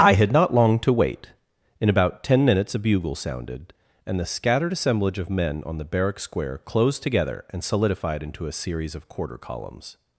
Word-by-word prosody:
I - - +10
had 105 +1 +4
not 160 +6 +5
long 115 -2 +5
to 115 +3 +3
wait. 120 - +1 0.5
In 110 - +1
about 95 -3 +3
ten 130 0 +5
minutes 100 -7 +3
a 120 - -2
bugle 100 -6 0
sounded, 65 +8 -9 0.3
and 95 - -4
the 85 - -3
scattered 125 - 0
assemblage 110 - 0
of 90 -3 -5
men 85 -6 -2
on 80 +1 -7
the 75 - -7
barrack 95 +5 -2
square 65 -1 -5
closed 120 - 0
together - - -1
and 90 - -8
solidified 95 -9 -1
into 75 0 -9
a - - -6
series 80 -3 -5
of - - -14
quarter - - -8
columns. - - -12
95 Hz, 195 wpm, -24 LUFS, 80-115 Hz, 0.5 s, I